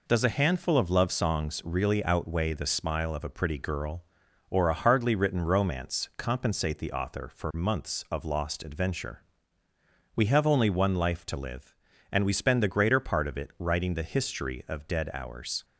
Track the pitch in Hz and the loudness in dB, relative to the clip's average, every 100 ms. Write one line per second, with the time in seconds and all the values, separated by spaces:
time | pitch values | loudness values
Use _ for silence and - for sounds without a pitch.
0 | - 117 117 - 147 180 - 147 90 92 | 0 2 2 2 2 2 2 2 4 4
1 | 92 - 82 80 76 - 85 87 104 104 | 4 2 2 2 -2 -6 -2 0 2 2
2 | 85 87 85 82 80 76 76 - 82 80 | 2 0 0 -2 -2 -2 -4 -4 -2 -2
3 | 80 76 71 - 85 73 - 73 76 82 | -2 -4 -8 -4 -2 -2 -4 -4 -4 -6
4 | _ _ _ _ _ 95 85 80 117 131 | _ _ _ _ _ 2 2 4 4 4
5 | 120 104 98 92 82 92 95 65 65 - | 2 2 0 0 2 2 2 -4 -6 -8
6 | - - - 127 113 - 85 76 80 67 | -8 -8 -4 -2 -2 -2 -4 -4 -6 -6
7 | 65 - 65 - 82 82 95 95 - - | -6 -8 -12 -8 -6 -2 -2 -2 -6 -10
8 | - 80 78 73 76 - 80 76 92 87 | -6 -6 -2 -2 -2 -8 -10 -2 -2 -2
9 | 57 57 _ _ _ _ _ _ _ _ | -8 -14 _ _ _ _ _ _ _ _
10 | _ - 107 143 151 143 110 90 98 92 | _ 0 4 4 6 4 4 4 2 2
11 | 85 85 - 71 67 64 - _ _ _ | 0 0 -6 -8 -6 -10 -14 _ _ _
12 | _ 101 101 - - 127 104 104 107 131 | _ 0 0 0 2 2 2 4 4 2
13 | - 80 73 69 71 _ 85 87 90 80 | 2 0 0 -4 -8 _ 0 0 0 -2
14 | 80 135 - - 65 64 - 76 - 82 | -2 -2 -4 -6 -6 -8 -8 -10 -2 -2
15 | 76 67 62 60 58 - _ | -2 -6 -10 -12 -8 -8 _